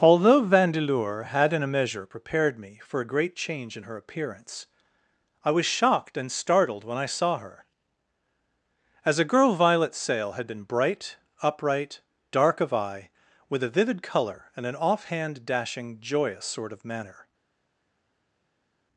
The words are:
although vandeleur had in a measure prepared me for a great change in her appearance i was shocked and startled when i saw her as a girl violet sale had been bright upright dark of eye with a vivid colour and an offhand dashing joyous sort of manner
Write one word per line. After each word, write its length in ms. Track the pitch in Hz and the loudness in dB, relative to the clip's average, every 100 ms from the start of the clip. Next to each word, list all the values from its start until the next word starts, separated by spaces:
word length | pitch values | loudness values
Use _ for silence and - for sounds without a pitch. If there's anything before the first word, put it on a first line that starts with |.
although 400 | 165 175 202 277 | 8 8 6 6
vandeleur 880 | 202 185 180 160 147 131 104 104 117 | 6 4 4 0 0 0 0 -4 -4
had 240 | 139 151 | 2 2
in 80 | 160 | 2
a 60 | 139 | -2
measure 400 | 139 123 107 95 | -2 -2 -4 -12
prepared 500 | 113 - 160 151 113 | -16 -6 0 0 -2
me 220 | 98 107 | -16 -18
for 180 | - 139 | -8 -6
a 60 | 117 | -4
great 300 | 139 175 - | -4 -4 -6
change 400 | - 151 117 113 | -8 -8 -10 -14
in 80 | |
her 140 | 104 110 | -12 -14
appearance 680 | - 170 143 98 - - - _ _ _ _ _ _ _ | -12 -8 -8 -10 -16 -16 -16 _ _ _ _ _ _ _
i 80 | 151 | 0
was 140 | 165 160 | 0 0
shocked 500 | - 247 175 - 151 | 2 2 2 -2 -8
and 160 | 127 | -8
startled 540 | - - 180 156 104 107 | -8 2 2 2 -4 -6
when 120 | 120 | -6
i 80 | 139 | -4
saw 340 | - 175 147 | -2 -2 -2
her 260 | 101 - _ _ _ _ _ _ _ _ _ _ _ _ _ _ | -8 -18 _ _ _ _ _ _ _ _ _ _ _ _ _ _
as 160 | 170 151 | 0 0
a 60 | 156 | 2
girl 300 | 254 269 170 | 4 4 6
violet 380 | 170 170 165 | 4 4 2
sale 400 | - - 120 104 | -2 -4 -2 -2
had 140 | 98 113 | -6 -10
been 160 | 107 | -10
bright 540 | 101 123 139 202 - - _ _ | -4 0 0 -2 -12 -18 _ _
upright 560 | 151 - 147 139 143 - _ _ _ | -4 -2 -2 -2 -4 -14 _ _ _
dark 300 | 131 151 165 | 4 4 4
of 100 | 160 | 0
eye 380 | 117 101 98 95 _ _ _ _ | 0 -2 -8 -16 _ _ _ _
with 120 | 139 | -4
a 80 | 123 | 0
vivid 320 | 131 226 190 | 0 0 -2
colour 440 | - 160 110 - - - | -2 -2 -2 -6 -14 -8
and 100 | 123 | -8
an 100 | 139 | -2
offhand 680 | 165 208 - 170 156 139 | 0 0 -4 -6 -6 -10
dashing 560 | 117 127 117 - 120 113 | -4 -4 -4 -10 -12 -12
joyous 460 | 113 143 135 92 - | -4 -2 -2 -4 -10
sort 260 | - 110 | -8 -10
of 140 | 104 117 | -10 -10
manner 420 | 113 101 - - _ _ _ _ _ _ _ _ _ _ _ _ _ _ _ _ | -10 -10 -16 -20 _ _ _ _ _ _ _ _ _ _ _ _ _ _ _ _